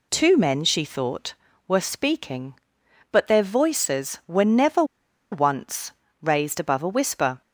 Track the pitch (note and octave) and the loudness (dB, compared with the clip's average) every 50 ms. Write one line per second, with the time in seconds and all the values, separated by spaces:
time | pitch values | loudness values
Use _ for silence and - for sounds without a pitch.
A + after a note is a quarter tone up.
0 | _ _ - - D#4 E4+ F#4+ D4 F#3 C#3 C3+ C#3 D#3+ - - - D3+ - - C#3+ | _ _ -2 2 4 4 4 4 4 2 0 0 -2 -2 -2 -2 -4 -6 -6 -4
1 | C3 B2 C3+ - _ - - _ _ _ _ _ _ - F#3 F#3+ - - - _ | -4 -4 -6 -8 _ -14 -16 _ _ _ _ _ _ -2 0 0 0 -4 -6 _
2 | - C#4+ D#4+ - - - C3+ B2+ C3 C3+ C3 _ _ _ _ _ _ _ _ _ | -2 -2 -2 -2 -6 -10 -10 -10 -10 -12 -16 _ _ _ _ _ _ _ _ _
3 | _ _ - G#3 - - A3 G#3+ G#3 F#3+ G3+ B3+ D4+ E4 D4+ - - - C#3 C3+ | _ _ 0 0 4 4 2 2 2 2 2 2 2 2 0 -2 -2 -2 -4 -4
4 | C3+ - - - _ - E3+ F#3+ G3+ G#3+ A3 A#3+ C4+ D4+ - F4+ D#4+ - _ _ | -6 -8 -12 -14 _ -2 0 2 4 4 4 4 4 2 2 0 0 0 _ _
5 | _ _ _ _ _ _ G3+ C#3+ C#3+ C#3+ C#3 B2+ - - - - - - _ _ | _ _ _ _ _ _ -2 0 0 0 0 -2 -8 -10 -10 -10 -10 -14 _ _
6 | _ _ _ _ D3+ D#3+ D3+ D3 D3 D3+ - - D#3 - C3+ C3 D#3 F3+ G3 C4 | _ _ _ _ -2 0 0 0 0 -2 -4 -6 -2 -2 -2 -2 -2 -2 -2 -2
7 | C#4 - - - D3+ C3 B2+ - _ _ | -2 -2 -2 -2 -2 -2 -2 -6 _ _